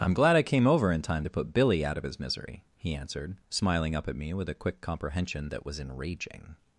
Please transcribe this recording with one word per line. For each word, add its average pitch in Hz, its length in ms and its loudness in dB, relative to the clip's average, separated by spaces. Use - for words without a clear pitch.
"I'm 90 140 4
glad 156 200 6
I 156 60 8
came 131 240 4
over 131 260 6
in 80 120 0
time 78 240 -2
to 87 40 -2
put - 240 -2
Billy 107 320 4
out 73 120 -2
of 76 80 -6
his 69 180 -8
misery," - 420 -6
he 80 180 -4
answered, 71 440 -8
smiling 82 460 0
up 73 120 -2
at 62 100 -4
me 76 180 -6
with 90 160 -4
a - 120 -10
quick - 200 -4
comprehension 80 680 -4
that - 140 -8
was 73 140 -8
enraging. 71 800 -8